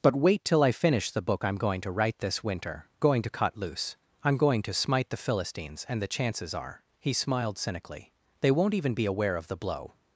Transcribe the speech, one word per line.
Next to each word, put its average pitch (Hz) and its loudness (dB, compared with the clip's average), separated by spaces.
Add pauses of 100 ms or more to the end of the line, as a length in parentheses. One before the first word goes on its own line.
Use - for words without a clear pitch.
But 139 6
wait 175 4
till 156 4
I 131 6
finish 135 2
the 104 -2
book 95 0
I'm 98 0
going 95 0
to 98 -4
write 107 0
this - -4
winter. 85 -6 (120)
Going 131 4
to - -6
cut - 0
loose. 92 -6 (280)
I'm 139 4
going 131 4
to 98 -6
smite 131 0
the 113 -4
Philistines 87 -6
and 117 -4
the 98 -2
chances 107 -4
are," - -10 (160)
he 135 -2
smiled 120 -2
cynically, 82 -8 (300)
"they 139 4
won't 196 2
even 143 0
be 110 0
aware 98 0
of 82 -6
the 95 -6
blow. 80 -6 (220)